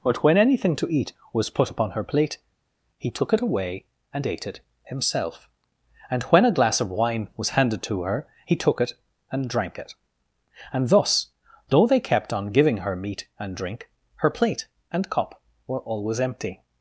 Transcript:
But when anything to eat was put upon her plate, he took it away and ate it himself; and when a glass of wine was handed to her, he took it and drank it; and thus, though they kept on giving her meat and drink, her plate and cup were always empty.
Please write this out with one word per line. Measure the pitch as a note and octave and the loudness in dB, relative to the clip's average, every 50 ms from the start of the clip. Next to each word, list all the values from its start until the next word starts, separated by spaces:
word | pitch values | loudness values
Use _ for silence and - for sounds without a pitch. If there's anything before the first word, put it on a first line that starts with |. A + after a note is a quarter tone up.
| _ | _
But | B2+ A#2 - - | 0 -2 4 4
when | D3+ E3 | 4 6
anything | G3 G#3+ C4 C#4 - - F#3 D#3 | 6 6 4 4 2 2 -2 0
to | - E3+ E3+ | 0 -2 0
eat | E3 C#3+ A#2+ - _ _ _ _ | 0 -2 -2 -2 _ _ _ _
was | - A#2 G#2+ - | -2 -2 -2 0
put | _ - C3 - | _ 0 0 0
upon | - - A2 G2 | 0 -4 -4 -2
her | - A2+ G#2 | -2 -6 -6
plate, | - - D3 D#3 D3+ - - _ _ _ _ _ _ _ _ _ _ _ | 0 0 0 0 0 -2 -14 _ _ _ _ _ _ _ _ _ _ _
he | _ - B2+ | _ -8 -8
took | - - B2+ - - | -2 -2 0 0 0
it | A3 | 0
away | B3 A3+ C#3 G2 F#2+ F2+ F#2 G2 _ _ _ _ _ _ - | 0 -2 -2 -2 -2 -4 -6 -8 _ _ _ _ _ _ -8
and | C#3+ C3 | -4 -4
ate | A2 F2 - - | -4 -4 -4 -8
it | G#2 F2+ - _ _ _ _ _ | -10 -10 -12 _ _ _ _ _
himself; | - C#3 C#3 - - - C3+ G2 E2+ - - _ _ _ _ _ _ _ _ _ _ _ _ - | -12 -8 -4 -4 -2 -2 -2 -4 -4 -6 -10 _ _ _ _ _ _ _ _ _ _ _ _ -8
and | - B2+ B2 - | -4 -4 -4 2
when | - - F3+ A#3 | 4 6 6 6
a | B3 | 4
glass | F3+ C#3+ B2 A2 G#2 - | 4 2 2 2 2 -2
of | A#2+ F#2+ | -4 -4
wine | F#2 G2+ A2+ A#2+ A#2 A2+ G#2 - _ | 0 0 0 0 0 -4 -6 -8 _
was | - G2+ - | -8 -8 -2
handed | - C#3 C3+ A#2+ A2 G2+ - | 0 2 2 2 0 -4 -4
to | - A2 F#2 F2 | -4 -4 -4 -2
her, | F#2 G2+ C3+ - _ _ _ _ | -2 -4 -4 -6 _ _ _ _
he | - E3+ | -2 -2
took | E3+ - D#3 B2+ - | 2 2 0 2 2
it | - - - _ _ _ _ _ _ _ | -2 -4 -4 _ _ _ _ _ _ _
and | - C3+ C3+ A#2+ | -6 -6 -4 -2
drank | A2+ A#2 G2 F2+ - - | -2 -4 -4 -4 -8 -12
it; | - - - _ _ _ _ _ _ _ _ _ _ _ _ - - - - | -14 -14 -18 _ _ _ _ _ _ _ _ _ _ _ _ -20 -16 -6 -2
and | C3 C3 A#2 | -2 2 4
thus, | E3+ G#3 - - - - - _ _ _ _ _ - _ _ _ | 4 4 4 2 -2 -2 -4 _ _ _ _ _ -20 _ _ _
though | C#3 D3 G#3+ | 6 6 6
they | A#3+ C4+ B3 | 6 4 2
kept | - - - G#2+ - - A#2 | 2 2 0 0 0 -2 -4
on | G2+ G2+ G2+ | -4 -4 2
giving | G2+ C3+ D3 D#3 A#2 F#2 | 4 4 4 4 2 0
her | F2 G2+ F#2+ | -4 -4 -4
meat | F#2 F#2 G#2 G2 - - _ _ _ | -4 -6 -8 -8 -10 -12 _ _ _
and | G#2 G2 F2+ | -10 -10 -8
drink, | F2+ F#2+ F2+ A2 - - _ _ _ _ _ _ | -8 -8 -8 -8 -10 -14 _ _ _ _ _ _
her | - - D3 | -2 -2 -2
plate | - - A#3 A3 - - - _ _ _ _ _ | 0 0 -2 -2 -2 -6 -10 _ _ _ _ _
and | - F3 F#3+ - | -4 -4 -4 -2
cup | - - G#2 - - _ _ _ _ _ _ | -2 -4 -4 -4 -10 _ _ _ _ _ _
were | - C3 C3 - | -6 -6 -6 -4
always | A2+ A2+ G#2 G2+ A2 A2+ A#2+ | -6 -6 -4 -2 -4 -2 -2
empty. | B2+ B2+ B2 _ A2+ G2 F#2+ _ _ _ _ _ | -2 -4 -4 _ -8 -8 -8 _ _ _ _ _